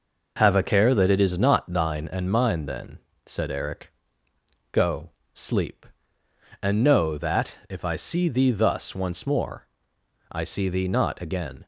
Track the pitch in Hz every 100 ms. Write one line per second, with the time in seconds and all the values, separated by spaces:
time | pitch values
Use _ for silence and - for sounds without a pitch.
0 | _ _ _ - 107 95 - 101 113 120
1 | 92 98 95 90 127 123 - 87 82 76
2 | 78 92 90 110 123 85 71 62 50 82
3 | _ _ - - 76 69 73 73 - _
4 | _ _ _ _ _ _ _ - 90 71
5 | 78 _ _ - - 113 82 - - _
6 | _ _ _ _ _ - 98 104 135 120
7 | 80 76 82 92 135 - _ 92 87 82
8 | - 170 180 123 131 101 104 - - 95
9 | 92 87 - 139 64 - _ _ _ _
10 | _ _ _ 82 85 - 95 92 92 113
11 | 87 - 85 90 76 67